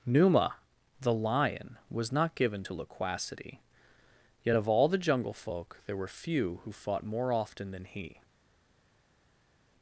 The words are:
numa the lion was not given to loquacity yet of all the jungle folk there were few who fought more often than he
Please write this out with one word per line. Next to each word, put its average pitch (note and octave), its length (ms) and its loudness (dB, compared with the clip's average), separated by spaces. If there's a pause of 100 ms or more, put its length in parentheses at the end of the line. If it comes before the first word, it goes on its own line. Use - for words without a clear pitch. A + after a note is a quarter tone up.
numa C3+ 520 6 (440)
the B2 140 2
lion A2+ 640 0 (100)
was A#2 240 -4
not D#3 220 0
given G#2 300 0
to F#2+ 120 -10
loquacity - 840 -6 (840)
yet A#2 100 4
of A2 160 2
all A2+ 200 6
the F#3+ 100 0
jungle B2+ 340 0
folk - 540 -10
there G2+ 100 -4
were F#2+ 100 -4
few G#2 580 -2
who G#2+ 80 -10
fought - 300 -4
more A#2+ 300 -2
often G#2+ 380 -4
than F#2 140 -10
he - 360 -12 (1600)